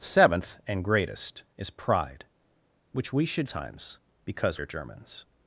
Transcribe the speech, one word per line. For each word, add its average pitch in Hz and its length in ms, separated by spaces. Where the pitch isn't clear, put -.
Seventh, 98 600
and 95 180
greatest, 98 600
is 98 100
pride, 76 560
which - 220
we 139 100
should 156 240
times - 560
because 95 360
are 73 80
Germans. - 580